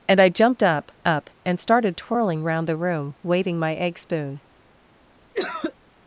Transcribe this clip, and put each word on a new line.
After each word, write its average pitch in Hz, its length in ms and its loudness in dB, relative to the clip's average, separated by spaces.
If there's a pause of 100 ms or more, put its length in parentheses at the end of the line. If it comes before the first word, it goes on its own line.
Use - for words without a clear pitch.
And 196 120 6
I 185 100 8
jumped 233 340 2
up 160 280 0 (140)
up 156 240 0 (160)
and 180 140 -2
started 226 380 2
twirling 202 460 -2
round 160 240 -2
the 165 100 -2
room, 160 460 -4
waving 180 360 -2
my 160 160 -2
egg 175 220 -4
spoon. 147 440 -6 (1700)